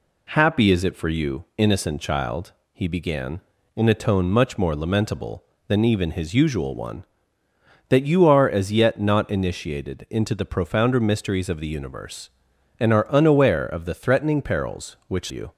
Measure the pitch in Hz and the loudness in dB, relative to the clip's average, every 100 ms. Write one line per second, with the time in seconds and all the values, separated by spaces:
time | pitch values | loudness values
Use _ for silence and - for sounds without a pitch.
0 | _ _ - 151 160 160 101 87 92 - | _ _ -4 2 2 4 4 4 0 -2
1 | 82 80 73 67 - - 107 95 90 71 | -4 -2 -4 -6 -10 -2 0 2 -2 -6
2 | - 71 62 65 92 _ _ _ 92 87 | -4 -4 -4 -8 -10 _ _ _ -6 -4
3 | 85 76 64 85 _ _ _ - 113 107 | -6 -6 -8 -10 _ _ _ 0 0 2
4 | - 98 90 110 131 - 87 76 82 101 | 0 0 2 2 0 0 -2 -2 -2 -2
5 | 110 92 57 55 _ _ _ 104 117 107 | -2 -6 -8 -12 _ _ _ 0 2 2
6 | 85 87 80 113 160 110 67 60 57 55 | -2 -4 -2 2 2 0 -4 -6 -10 -12
7 | - _ _ _ _ _ _ _ _ 131 | -18 _ _ _ _ _ _ _ _ 0
8 | 143 175 170 139 135 98 95 107 113 - | 2 4 6 6 4 0 0 2 2 2
9 | 104 104 98 101 92 85 82 71 69 65 | 0 0 0 -2 -2 -4 -8 -8 -8 -14
10 | - 110 107 101 92 - 87 107 120 127 | -6 -4 -2 -4 -4 -4 -2 0 0 2
11 | 107 107 - 95 92 80 78 76 67 60 | 0 -2 -2 -4 -2 -6 -6 -6 -8 -12
12 | - - - _ _ _ _ _ 113 107 | -14 -16 -20 _ _ _ _ _ 2 2
13 | - 143 160 143 131 78 64 85 85 80 | 4 4 6 6 4 2 -2 -6 -8 -6
14 | - 127 151 151 - 80 64 50 - - | 0 0 0 -2 -2 -2 -2 -8 -16 -20
15 | _ 92 - 64 52 | _ -6 -6 -12 -12